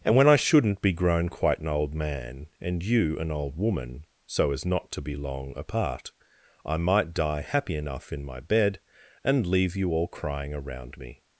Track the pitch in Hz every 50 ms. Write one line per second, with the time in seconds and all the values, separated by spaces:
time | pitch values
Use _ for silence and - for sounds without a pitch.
0 | - - 113 131 139 147 147 139 - - 170 151 123 104 98 - - 98 85 82
1 | 90 87 85 85 85 87 - - - 78 71 - 78 78 76 73 76 71 76 78
2 | 78 76 71 67 60 58 64 67 76 76 _ _ - 90 90 85 87 104 120 117
3 | 92 78 78 - 82 80 78 76 73 71 69 80 101 113 98 73 62 60 62 65
4 | 78 _ _ _ _ - - - 82 71 69 67 - 90 90 87 - _ - -
5 | 71 73 71 71 71 69 67 67 67 67 67 67 73 - - 113 98 69 64 62
6 | - - _ _ _ _ _ _ _ _ _ _ _ - 78 82 85 87 95 104
7 | 80 82 85 85 80 76 76 76 76 - - 143 - - 80 76 76 73 67 65
8 | - - 76 71 71 69 64 64 67 - 107 113 104 101 101 - _ _ _ -
9 | - - _ _ _ 131 139 139 101 87 92 92 92 92 90 98 95 87 80 80
10 | 85 - - - - 76 71 71 71 73 73 73 69 67 64 64 64 64 - -
11 | 67 58 60 _ _ _ _